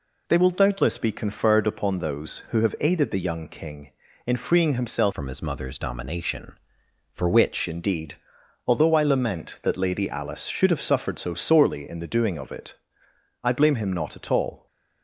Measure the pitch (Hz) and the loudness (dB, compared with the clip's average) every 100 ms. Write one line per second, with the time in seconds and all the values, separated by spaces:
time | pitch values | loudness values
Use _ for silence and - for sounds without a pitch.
0 | _ _ _ 170 180 175 196 196 127 - | _ _ _ 4 4 4 2 4 0 2
1 | 113 - 107 - 110 107 104 - 101 92 | -2 -2 -6 2 4 4 2 0 -2 0
2 | 80 73 78 - - 113 110 - 151 175 | -2 -4 -6 -8 -2 0 0 0 0 2
3 | 143 98 87 82 80 - 80 73 73 _ | 0 0 -2 -4 -8 -10 -10 -10 -16 _
4 | _ _ - 123 - 175 160 127 123 - | _ _ -4 -4 2 2 2 0 0 2
5 | 104 87 67 65 80 67 65 - 64 60 | 0 0 -6 -4 -4 -4 -6 -6 -6 -6
6 | 58 85 - - - - _ _ _ _ | -6 -4 -4 -6 -12 -20 _ _ _ _
7 | _ - 87 107 - - - 85 98 85 | _ -2 4 4 4 0 -6 -2 -2 -2
8 | 78 - _ _ _ _ - 123 160 160 | -4 -14 _ _ _ _ 0 4 4 4
9 | 151 135 123 87 - - 92 92 92 90 | 4 2 0 -2 -8 -4 -2 0 -2 0
10 | 92 67 73 76 - - 185 160 - 139 | -2 -4 -6 -4 -4 2 2 2 2 0
11 | - 85 87 87 - 160 120 73 71 85 | 0 -4 -4 0 4 4 4 0 -8 -8
12 | 82 117 113 80 65 67 - - _ _ | -2 0 0 -2 -8 -10 -12 -18 _ _
13 | _ _ _ _ 123 127 151 127 101 90 | _ _ _ _ -4 2 2 2 -2 -2
14 | 78 - - 127 78 - _ _ _ _ | -4 -6 -2 0 -2 -8 _ _ _ _